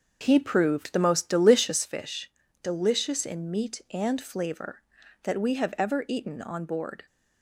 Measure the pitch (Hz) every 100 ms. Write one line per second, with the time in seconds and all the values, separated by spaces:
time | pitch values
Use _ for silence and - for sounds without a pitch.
0 | _ _ - 277 277 190 160 151 - 180
1 | 175 170 - 175 185 240 - - - -
2 | - - - _ _ _ 180 170 190 240
3 | - 277 - 170 170 190 233 - _ 180
4 | 220 262 - 185 170 156 - - _ _
5 | - _ - 190 220 262 208 - 202 190
6 | - 247 180 147 - 170 165 160 160 -
7 | - _ _ _